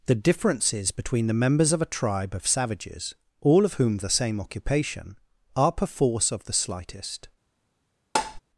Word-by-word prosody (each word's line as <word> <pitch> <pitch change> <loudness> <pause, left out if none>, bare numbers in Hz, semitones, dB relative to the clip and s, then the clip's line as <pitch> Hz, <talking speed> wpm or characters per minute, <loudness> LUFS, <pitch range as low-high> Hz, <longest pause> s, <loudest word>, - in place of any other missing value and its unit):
The 130 - +4
differences 120 - +1
between 115 +2 -3
the 110 - 0
members 140 +7 +4
of 175 -1 +1
a 165 - -3
tribe 95 -1 -3
of 95 -4 -7
savages, 125 -5 -1 0.3
all 170 +8 +6
of 195 - -3
whom 115 -6 +1
the 100 0 -7
same 110 -5 +2
occupation, 115 -2 -4 0.4
are 135 +4 +4
perforce 135 - 0
of - - -8
the - - -12
slightest. 90 -1 -4
125 Hz, 145 wpm, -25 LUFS, 105-150 Hz, 0.4 s, all